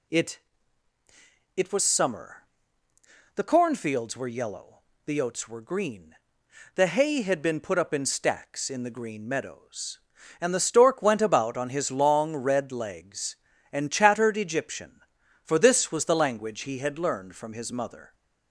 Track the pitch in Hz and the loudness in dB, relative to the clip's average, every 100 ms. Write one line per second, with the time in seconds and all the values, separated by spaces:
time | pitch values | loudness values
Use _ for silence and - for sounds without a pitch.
0 | _ 160 160 - _ _ _ _ _ _ | _ -2 -2 -10 _ _ _ _ _ _
1 | _ - _ _ _ - 185 196 - - | _ -20 _ _ _ -6 -2 0 0 2
2 | 151 104 - - _ _ _ _ _ _ | 0 -2 -14 -20 _ _ _ _ _ _
3 | _ - _ - 190 320 339 262 160 131 | _ -20 _ -8 4 4 4 2 -2 -2
4 | 113 117 127 117 113 92 - _ _ _ | -4 -8 -8 -6 -6 -8 -18 _ _ _
5 | - 147 123 - - 113 113 185 175 101 | -4 -2 -2 -4 -12 -14 -6 -6 -4 -8
6 | 78 _ _ _ _ - - - 185 185 | -18 _ _ _ _ -20 -8 2 2 4
7 | 294 294 190 175 160 156 - 185 156 147 | 2 2 0 0 0 -2 0 0 0 -2
8 | 135 - 151 92 - - - 131 123 117 | -2 0 -2 -2 -10 -10 -8 -6 -8 -8
9 | 117 107 110 135 101 73 _ - - - | -10 -10 -6 -6 -6 -18 _ -14 -12 -14
10 | _ _ - - 175 180 - 233 262 262 | _ _ -20 -6 -2 -2 4 6 6 6
11 | 202 214 214 147 113 123 127 139 135 131 | 2 2 4 4 2 -4 -4 -4 -4 2
12 | 143 147 156 151 127 139 139 123 107 85 | 4 4 0 -4 0 0 0 -8 -8 -10
13 | 92 - - - _ _ _ 143 147 - | -16 -10 -10 -12 _ _ _ -6 -4 4
14 | 208 208 220 214 185 156 - - - _ | 4 6 0 0 -2 -4 -4 -14 -14 _
15 | _ _ _ _ - 160 226 247 - 160 | _ _ _ _ -2 6 6 6 0 -4
16 | - 160 147 113 110 104 139 131 143 143 | 0 2 2 0 -8 -8 -8 -4 -4 -2
17 | 170 113 95 90 113 110 110 123 110 76 | -4 -4 -8 -14 -12 -10 -8 -6 -8 -10
18 | - _ _ _ _ | -20 _ _ _ _